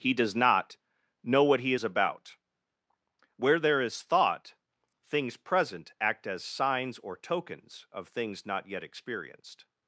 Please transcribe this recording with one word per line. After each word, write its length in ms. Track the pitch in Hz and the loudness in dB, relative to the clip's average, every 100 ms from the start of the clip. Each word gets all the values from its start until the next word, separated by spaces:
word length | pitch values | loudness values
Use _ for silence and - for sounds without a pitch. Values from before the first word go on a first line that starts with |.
He 140 | 131 | 0
does 200 | 120 113 | 2 0
not 420 | 104 123 95 - - _ _ _ _ | 4 4 4 0 -18 _ _ _ _
"know 220 | 117 135 | 0 4
what 160 | 143 131 | 6 4
he 160 | 127 | 2
is 100 | 127 | -2
about." 540 | 110 95 92 67 - - _ _ _ _ _ _ _ _ _ | -2 0 0 -2 -18 -20 _ _ _ _ _ _ _ _ _
Where 240 | _ 123 165 | _ 2 4
there 220 | 151 143 | 4 2
is 200 | 120 - | 0 -4
thought, 540 | - 175 117 82 - _ _ _ _ _ | 0 4 4 0 -10 _ _ _ _ _
things 320 | _ 147 127 | _ -4 -4
present 560 | - - 185 143 90 80 _ | -8 -2 0 0 -6 -16 _
act 260 | 107 110 | -4 -2
as 200 | 107 92 | -8 -10
signs 540 | - - 135 131 127 113 | -10 -4 -2 -2 -4 -10
or 180 | 101 90 | -12 -14
tokens 680 | - 175 175 71 73 - - | -6 -6 -6 -16 _ -20 -16
of 160 | 98 90 | -16 -10
things 380 | 120 113 95 | -8 -8 -8
not 240 | 104 95 90 | -8 -8 -8
yet 120 | 95 | -12
experienced. 840 | 80 - - 107 71 - - - _ _ | -12 -16 -12 -12 -12 -20 -20 -20 _ _